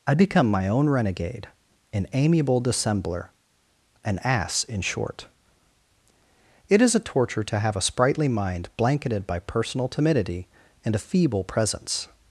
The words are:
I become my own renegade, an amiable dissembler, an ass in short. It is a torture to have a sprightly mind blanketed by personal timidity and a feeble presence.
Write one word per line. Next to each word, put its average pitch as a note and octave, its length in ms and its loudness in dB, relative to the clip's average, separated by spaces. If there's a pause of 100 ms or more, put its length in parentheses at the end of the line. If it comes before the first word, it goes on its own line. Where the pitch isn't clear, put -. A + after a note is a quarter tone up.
I C#3+ 80 2
become F3 340 4
my F#2+ 180 2
own C3+ 220 2
renegade, G2 580 -2 (460)
an G2 180 -2
amiable C#3 480 2
dissembler, G2+ 720 -2 (760)
an G2 200 -2
ass A#2 400 0
in G2+ 180 -6
short. - 460 -6 (1400)
It G#3 120 6
is B3 140 4
a A3 40 4
torture - 440 0
to G#2+ 160 -2
have G#2+ 160 0
a F#2 60 -2
sprightly C#3+ 460 0
mind F#2+ 500 -2
blanketed A#2 500 0
by F2+ 100 -2
personal B2 500 -4
timidity A2 600 0 (360)
and A2 120 0
a G#2 40 0
feeble C3+ 440 0
presence. - 640 -4 (240)